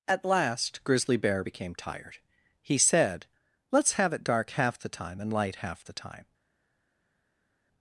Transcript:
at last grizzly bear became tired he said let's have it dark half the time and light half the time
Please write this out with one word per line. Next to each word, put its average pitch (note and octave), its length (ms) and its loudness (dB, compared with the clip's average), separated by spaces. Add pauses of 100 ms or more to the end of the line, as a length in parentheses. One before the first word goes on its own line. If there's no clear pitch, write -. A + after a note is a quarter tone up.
at F#3+ 180 0
last E3+ 580 0
grizzly B2+ 340 4
bear G2+ 260 0
became F2+ 340 -8
tired - 440 -12 (420)
he - 160 0
said G#2 500 4 (440)
let's - 220 4
have F3+ 200 2
it - 100 -6
dark A#2 280 0
half B2 280 0
the - 100 -10
time F2+ 320 -10
and G#2+ 140 -4
light G2+ 220 0
half - 280 -8
the - 100 -16
time - 340 -14 (1500)